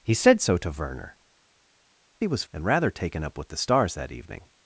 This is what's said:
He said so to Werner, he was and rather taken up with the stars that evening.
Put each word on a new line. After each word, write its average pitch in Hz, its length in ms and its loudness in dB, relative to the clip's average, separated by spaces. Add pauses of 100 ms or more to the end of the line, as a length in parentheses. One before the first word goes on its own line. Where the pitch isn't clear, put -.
He 113 120 2
said 247 260 6
so 95 160 2
to 85 140 -4
Werner, 71 460 -10 (1040)
he 214 60 0
was 143 240 -2
and 80 140 -6
rather 139 240 2
taken 80 340 -4
up 71 140 -8
with 73 100 -10
the 80 80 -12
stars 123 380 0
that 65 180 -10
evening. 64 300 -14 (240)